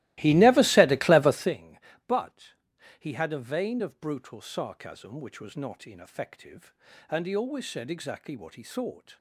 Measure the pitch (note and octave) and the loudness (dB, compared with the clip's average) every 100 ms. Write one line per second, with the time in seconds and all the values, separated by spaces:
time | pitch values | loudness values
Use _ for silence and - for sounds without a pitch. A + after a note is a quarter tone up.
0 | _ - D#3 D#3 A#3 B3+ A3 - D#3 C3+ | _ -2 2 8 8 8 6 6 6 4
1 | - D#3+ C#3+ - F#3+ A2+ E2 - - _ | 6 6 6 2 -4 -6 -14 -20 -20 _
2 | - A#3+ F#3 _ - _ _ _ - _ | -6 -4 -4 _ -20 _ _ _ -20 _
3 | D#3 B2+ D#3+ D3+ A#2+ D#3 G#3 B3 F3+ _ | -12 -6 -6 -6 -6 -6 -4 -6 -8 _
4 | D#3 C#3 - A2 - - A#2+ - - D#2 | -10 -10 -10 -18 -12 -8 -10 -12 -18 -18
5 | - C3+ A#2+ - G#2+ C#3+ C3+ G2 B2+ F#2 | -16 -14 -14 -16 -16 -12 -12 -12 -20 -20
6 | F#2 - B2+ - - - _ _ _ - | -16 -12 -12 -14 -20 -20 _ _ _ -20
7 | _ D#3 F3 G3 B3+ C#4+ B3 C3+ A#2+ E3+ | _ -8 -4 -6 -4 -8 -10 -10 -10 -10
8 | C#3 G#2+ - C3 D#2+ - A2 - D3+ - | -10 -10 -12 -14 -16 -20 -12 -10 -10 -12
9 | _ - | _ -20